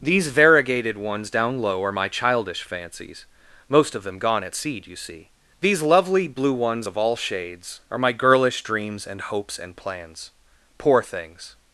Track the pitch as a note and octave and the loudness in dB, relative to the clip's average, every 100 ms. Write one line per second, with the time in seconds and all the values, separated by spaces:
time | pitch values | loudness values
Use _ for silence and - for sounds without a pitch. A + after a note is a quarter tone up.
0 | C#3 F#3+ D#3+ B2+ D#3 D#3 B2+ B2 A2+ G#2 | 2 0 2 6 8 8 4 -2 -2 -4
1 | G#2 G#2 G#2 A2+ A#2 C3 A2 F#2+ G2 G2+ | -4 -6 -4 0 0 0 -2 0 -2 -2
2 | G2 - B2 B2 F#2+ E2 - F2+ E2+ - | -4 0 0 0 -2 -10 -10 -10 -10 -14
3 | - - - _ _ - _ C#3+ C#3+ A2+ | -16 -18 -20 _ _ -20 _ 2 2 -4
4 | G2 F#2 A2+ A2 F#2 - D3+ A2+ E2+ F2 | -10 -4 -2 -2 -4 -8 -8 -10 -14 -16
5 | - E2 - _ _ _ F#3+ G3 D3+ F3 | -14 -16 -20 _ _ _ 0 0 4 4
6 | F3+ F#3+ E3+ C3 C#3 B2+ A#2 A#2 G#2 G2 | 4 0 0 -2 0 0 -2 -2 -6 -2
7 | A2+ A#2 - F#2+ F2 F2+ - - _ A#2 | -2 -2 -4 -6 -8 -12 -16 -18 _ 0
8 | B2+ A#2 C3 C3 B2+ - - A2 G#2 G#2 | 0 2 4 6 4 0 -4 -4 -4 -10
9 | F#2+ G2 - G#2 G2+ - F2 F2 G2+ F#2 | -12 -12 -6 -6 -6 -12 -14 -12 -10 -10
10 | E2 D#2+ - _ _ _ _ _ D3+ B2+ | -12 -16 -18 _ _ _ _ _ 4 4
11 | - F#2 D#2+ E2 - - _ | 4 -10 -12 -16 -20 -20 _